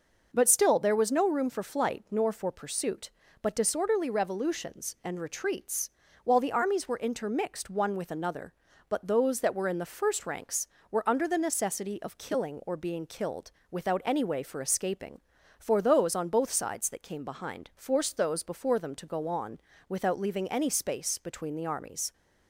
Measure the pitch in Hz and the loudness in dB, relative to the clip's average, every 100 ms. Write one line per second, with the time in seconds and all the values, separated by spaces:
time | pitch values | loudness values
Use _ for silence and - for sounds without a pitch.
0 | _ _ _ 233 240 - 392 202 208 214 | _ _ _ 4 6 8 8 6 6 4
1 | 220 285 392 294 262 - 190 277 233 - | 2 4 2 2 0 -2 -6 -2 -2 -2
2 | _ 214 220 214 180 - 151 - 254 - | _ 0 0 0 -6 -6 -6 -4 -2 -4
3 | - _ _ _ 214 220 214 302 403 427 | -12 _ _ _ -2 2 2 2 4 4
4 | 302 214 190 190 294 320 - - - - | 2 0 0 0 -2 -2 -8 -10 -12 -8
5 | 175 180 165 - 392 339 - - - _ | -6 -4 -6 -4 -4 -4 -6 -6 -6 _
6 | _ _ - 247 269 - 370 392 - 240 | _ _ 4 4 4 0 2 0 -2 -2
7 | 233 240 214 254 403 - - 196 202 196 | -2 -2 -2 -2 -2 -6 -6 0 0 0
8 | 170 156 175 151 - _ _ _ _ 208 | -4 -4 -4 -4 -12 _ _ _ _ -4
9 | 180 220 262 240 208 190 190 175 175 - | 2 4 4 2 0 2 0 0 -4 0
10 | 415 - - 147 - - - _ _ 220 | 0 0 -6 -8 -4 -4 -6 _ _ 0
11 | 214 254 330 349 320 - 202 - 196 208 | 2 2 2 2 2 0 0 -2 -4 -6
12 | - - - 262 165 143 - 170 170 170 | -8 -12 -2 0 0 -6 -6 -4 -4 -4
13 | 160 - 185 82 - _ _ 175 190 185 | -8 -6 -4 -4 -12 _ _ -4 0 0
14 | 240 294 214 139 131 143 135 - 190 190 | 2 0 2 -2 -4 -6 -2 0 -2 -6
15 | 69 71 _ _ _ _ - 214 208 302 | -10 -16 _ _ _ _ 0 2 6 6
16 | 170 185 175 220 262 - - - - - | 4 0 2 2 2 -2 -2 -4 -6 -6
17 | - 151 139 135 165 90 - _ - 262 | -10 -10 -8 -8 -10 -10 -14 _ 0 0
18 | 302 - 165 165 - 175 269 233 160 139 | 0 0 0 0 -6 -6 0 0 -2 -10
19 | 160 160 160 175 110 113 _ - _ 190 | -8 -6 -2 -4 -4 -12 _ -20 _ 0
20 | 190 180 202 190 190 247 302 - - 131 | 0 2 0 -2 -2 0 0 0 -2 -4
21 | - - 170 - 156 151 165 147 - - | -4 -4 -6 -8 -6 -4 -4 -6 -6 -6
22 | - _ _ _ | -8 _ _ _